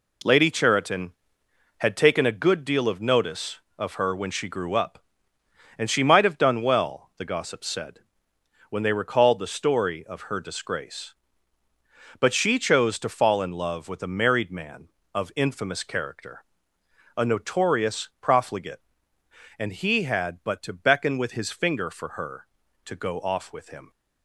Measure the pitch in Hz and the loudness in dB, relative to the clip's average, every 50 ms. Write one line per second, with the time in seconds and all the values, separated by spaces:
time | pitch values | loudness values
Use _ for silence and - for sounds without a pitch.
0 | _ _ _ _ - 113 127 147 156 165 - - 143 123 107 101 92 - 101 92 | _ _ _ _ 4 4 6 6 6 4 2 2 4 4 4 4 2 -2 -6 -6
1 | 90 87 _ _ _ _ _ _ _ _ _ _ _ _ _ _ - 113 101 - | -6 -8 _ _ _ _ _ _ _ _ _ _ _ _ _ _ -2 -2 2 6
2 | 156 151 151 156 135 120 110 95 - 180 190 170 139 135 143 139 127 113 95 90 | 6 6 6 6 2 2 0 2 2 2 2 2 0 -2 0 2 2 0 0 0
3 | 110 123 127 120 101 85 80 - - - - - _ _ _ - 107 92 - - | 0 2 2 2 2 0 -6 -8 -10 -10 -12 -14 _ _ _ -6 -6 -6 -2 -2
4 | 98 95 92 95 98 95 - - - 92 - 95 90 85 95 113 87 73 _ - | -2 -2 -2 -2 -4 -4 -4 -6 -8 -8 -8 -6 -6 -2 -2 -2 -2 -4 _ -20
5 | _ _ _ _ _ _ _ _ _ _ _ _ - - - - 113 110 - 139 | _ _ _ _ _ _ _ _ _ _ _ _ -20 -20 -8 -6 -4 -2 0 0
6 | 131 143 160 190 208 202 156 _ 147 135 123 113 113 131 131 110 87 73 65 - | 6 8 8 8 6 4 2 _ 2 4 4 2 2 2 2 2 2 0 -6 -14
7 | - _ _ _ 92 87 92 85 82 - - - - - - 92 80 69 _ - | -20 _ _ _ -8 -6 -6 -6 -6 -8 -14 -12 -10 -8 -8 -8 -8 -10 _ -20
8 | _ _ _ _ _ _ _ _ _ _ _ _ _ _ - 104 107 107 107 104 | _ _ _ _ _ _ _ _ _ _ _ _ _ _ -6 -2 0 0 0 0
9 | 98 - - 127 120 123 120 95 95 - - - - 151 139 123 101 90 82 80 | -2 0 4 6 6 6 4 2 -2 -8 -8 -2 0 0 2 2 0 0 -2 -6
10 | 85 - 92 90 - - 104 95 78 - - - - - 95 78 65 55 - - | -12 -14 -14 -14 -8 -6 -6 -6 -6 -8 -12 -12 -8 -6 -6 -6 -6 -10 -14 -16
11 | - - _ _ _ _ _ _ _ _ _ _ _ _ _ _ _ _ _ - | -16 -16 _ _ _ _ _ _ _ _ _ _ _ _ _ _ _ _ _ -20
12 | - - - - 127 131 - - - 208 240 247 - - 165 135 120 113 107 - | -20 -20 -4 0 0 0 2 0 0 0 -2 -2 2 2 4 4 4 2 -2 -4
13 | - - - - 123 110 107 101 95 90 87 87 87 85 85 85 80 - 92 - | -8 -10 -2 2 2 2 4 2 0 -4 -4 -4 -4 -4 -4 -6 -8 -12 -10 -8
14 | - 90 92 98 113 123 127 123 110 87 92 87 78 73 73 - 76 _ _ _ | -8 -6 -4 0 2 2 2 2 -2 -4 -8 -12 -12 -12 -16 -20 -20 _ _ _
15 | _ _ _ 101 95 - - 143 139 139 123 - 107 95 90 - - - - 92 | _ _ _ -6 -6 -6 -4 -2 -2 -2 -2 -6 -8 -8 -6 -8 -10 -6 -6 -6
16 | 78 69 69 - - - 62 - _ _ _ _ _ _ _ _ _ _ _ _ | -6 -6 -12 -16 -18 -18 -20 -20 _ _ _ _ _ _ _ _ _ _ _ _
17 | _ _ _ 120 117 110 113 104 - - - 180 185 180 151 117 107 110 - - | _ _ _ -2 0 0 0 -2 -2 -4 0 0 2 2 2 2 0 -2 -2 -6
18 | - - _ _ - - 131 123 - - 104 98 80 80 - _ _ _ _ _ | -12 -12 _ _ 2 4 4 4 4 0 -8 -8 -8 -10 -16 _ _ _ _ _
19 | _ _ _ _ _ _ _ - - - - - 110 104 92 - - 202 226 233 | _ _ _ _ _ _ _ -20 -20 -20 -10 -8 -8 -8 -6 -4 -2 -2 0 0
20 | 180 127 113 95 90 87 87 _ _ 110 98 - - - 92 87 _ 135 139 139 | 0 0 -2 -2 -2 -4 -8 _ _ -6 -4 -4 -6 -12 -12 0 _ 4 4 4
21 | - 147 139 127 123 117 - 120 107 - - _ - 175 160 113 90 - - - | 2 -2 -2 -2 -4 -4 -4 -6 -6 -6 -4 _ -2 -2 -2 -2 -4 -8 -8 -10
22 | 87 82 - - 85 71 65 65 - _ _ _ _ _ _ _ _ - 104 87 | -12 -10 -8 -8 -10 -10 -10 -16 -18 _ _ _ _ _ _ _ _ -14 -12 -6
23 | - 95 87 87 95 95 95 92 - - - 80 - - 80 69 64 - _ _ | -6 -6 -6 -4 -2 -2 -2 -2 -4 -8 -14 -16 -14 -14 -18 -18 -18 -20 _ _
24 | _ _ _ _ | _ _ _ _